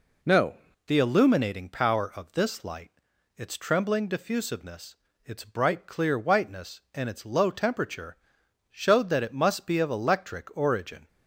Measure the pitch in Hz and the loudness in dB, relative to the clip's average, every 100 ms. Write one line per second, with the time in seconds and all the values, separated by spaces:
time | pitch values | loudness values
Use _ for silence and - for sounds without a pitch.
0 | _ _ 160 180 85 - _ _ - 151 | _ _ 4 4 4 -6 _ _ 0 2
1 | 123 151 269 190 107 95 90 - 120 110 | 4 6 6 4 0 -4 -12 0 2 2
2 | 101 - 87 160 214 - 92 82 85 _ | -2 -8 -8 -2 -2 -4 -10 -10 -14 _
3 | _ _ _ - 107 - - 165 196 214 | _ _ _ -14 -12 -10 0 0 2 -2
4 | 208 180 - 233 - 107 90 85 - _ | -2 -6 -4 -6 -4 -8 -8 -16 -18 _
5 | _ _ - 110 107 117 135 175 - - | _ _ -14 -14 -10 0 0 0 -10 -4
6 | 160 127 120 208 151 98 87 - _ - | 0 0 2 2 2 -10 -14 -18 _ -6
7 | 123 101 110 131 196 - 220 247 147 - | -6 -6 -2 0 0 0 -4 -2 -6 -6
8 | 82 - _ _ _ _ _ - - 226 | -12 -18 _ _ _ _ _ -4 4 4
9 | 196 147 113 135 175 - - 170 156 110 | 4 -2 -2 2 0 0 -4 -2 0 0
10 | 123 190 - 87 - - 147 110 87 - | 0 0 -2 -12 -10 -2 0 0 -4 -16
11 | 73 _ | -20 _